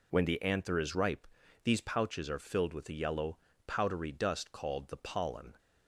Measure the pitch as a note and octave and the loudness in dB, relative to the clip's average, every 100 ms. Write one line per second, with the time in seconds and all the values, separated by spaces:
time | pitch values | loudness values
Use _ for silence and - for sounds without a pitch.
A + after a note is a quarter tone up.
0 | _ F2+ F2 E2+ F#2+ G2 F#2 E2+ D2+ F2 | _ 2 4 2 2 0 2 0 2 2
1 | G2 D2 - - - - - A2+ - A#2 | 2 0 -10 -20 -20 -4 2 2 2 0
2 | A2 - D2 C#2+ - G2+ F2 D#2 - D#2 | 0 -2 -4 -4 0 2 2 0 -6 -2
3 | D#2 D#2 D#2 - _ _ - - G2+ F2+ | 0 0 -2 -4 _ _ -6 0 0 0
4 | D#2+ C#2+ G2+ E2 - - D2+ C#2 C#2 - | -4 0 0 0 -6 -6 -4 -4 -6 -10
5 | - G#2 E2+ A#1 A#1 - _ _ | -4 -2 -2 -4 -12 -18 _ _